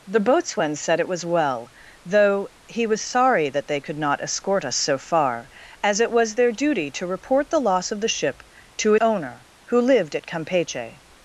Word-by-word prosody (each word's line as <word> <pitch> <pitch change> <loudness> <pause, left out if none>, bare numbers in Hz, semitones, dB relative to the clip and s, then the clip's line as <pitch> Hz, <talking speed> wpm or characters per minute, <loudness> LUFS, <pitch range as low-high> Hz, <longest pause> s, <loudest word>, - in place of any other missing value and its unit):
The 225 +4 +2
boatswain 245 - +1
said 165 +3 0
it - - 0
was 180 -2 -5
well, 140 -8 -1 0.3
though 200 +1 +3 0.2
he 230 +1 -2
was 220 -2 -1
sorry 250 - +3
that 145 0 -4
they 145 -1 -2
could 150 +2 -10
not 145 -2 0
escort 195 -1 -2
us 125 - -3
so 140 +1 +2
far, 130 -5 -1 0.4
as 205 +1 +3
it 235 - +3
was 230 -2 +2
their 245 +1 +3
duty 260 - -1
to 160 +7 -6
report 260 - -1
the 320 -2 +2
loss 185 -5 +1
of 215 -2 -5
the 225 - 0
ship - - -1 0.4
to 215 -1 +4
owner, 205 - -1 0.2
who 240 0 +3
lived 245 - +3
at - - -6
Campeche. 165 -8 -4
190 Hz, 190 wpm, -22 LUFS, 150-225 Hz, 0.4 s, to